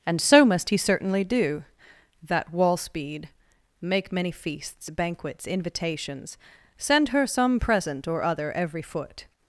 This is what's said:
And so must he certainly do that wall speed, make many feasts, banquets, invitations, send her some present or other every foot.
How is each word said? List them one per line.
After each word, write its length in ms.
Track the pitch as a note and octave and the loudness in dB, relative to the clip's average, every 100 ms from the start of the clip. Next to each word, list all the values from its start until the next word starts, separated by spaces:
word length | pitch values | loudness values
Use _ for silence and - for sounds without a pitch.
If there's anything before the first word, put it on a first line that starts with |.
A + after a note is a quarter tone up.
And 140 | - E3+ | -2 -2
so 260 | - C#4+ | 6 8
must 240 | C4 F3 - | 8 4 0
he 80 | G3+ | 0
certainly 460 | - F#3+ F#3+ G3 | 2 0 0 -2
do 400 | F#3+ B3 D#3 D3 - _ - - _ _ | 0 0 0 -2 -8 _ -20 -20 _ _
that 280 | D#3+ E3+ - | -4 -4 -2
wall 240 | E3+ F3+ F3 | 2 2 2
speed, 520 | - E3 C#3+ D3+ D#3 _ _ _ _ _ | -4 -8 -8 -10 -14 _ _ _ _ _
make 300 | F3 F#3+ F#3+ | -2 -2 -2
many 200 | F#3 F3+ | -4 -4
feasts, 600 | - E3+ D3 - - - | -6 -8 -8 -12 -14 -12
banquets, 580 | D#3 E3+ E3+ D3+ - - | -6 -4 -4 -10 -10 -6
invitations, 920 | F#3+ E3 - E3 D#3 - C#3 - - - - _ _ | -6 -6 -6 -6 -6 -8 -12 -14 -18 -20 -20 _ _
send 320 | - D4 D4 | 2 2 4
her 160 | C#4 C4+ | 2 0
some 340 | - B3+ B3 | 2 2 2
present 480 | - G#3+ E3 C#3 E3 | 2 0 0 -6 -4
or 160 | E3 | -2
other 280 | E3+ D#3 D3+ | -2 -2 -4
every 300 | - F3 D#3+ | -4 -4 -6
foot. 440 | - E3 C3+ - - _ | -8 -8 -8 -14 -20 _